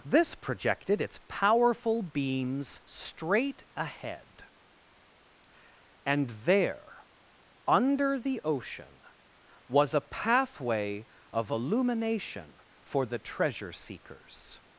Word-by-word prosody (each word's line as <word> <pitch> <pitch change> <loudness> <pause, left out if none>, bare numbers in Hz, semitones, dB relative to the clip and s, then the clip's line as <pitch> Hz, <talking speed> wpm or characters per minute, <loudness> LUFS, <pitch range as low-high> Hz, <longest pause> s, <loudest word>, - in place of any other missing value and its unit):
This 325 +4 +4
projected 205 +1 0
its - - -4
powerful 230 +2 +4
beams 135 - -2
straight 215 +12 -1
ahead - - -8 1.6
and 140 -2 +2
there, 170 - +1 0.6
under 275 +1 +4
the 260 0 -2
ocean, 150 -6 -4 0.7
was 145 +3 +4
a 150 - +5
pathway 120 - 0 0.3
of 115 -2 -2
illumination 225 - -1 0.2
for 135 -2 -1
the 120 0 -4
treasure - - -2
seekers. - - -9
165 Hz, 85 wpm, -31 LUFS, -, 1.6 s, a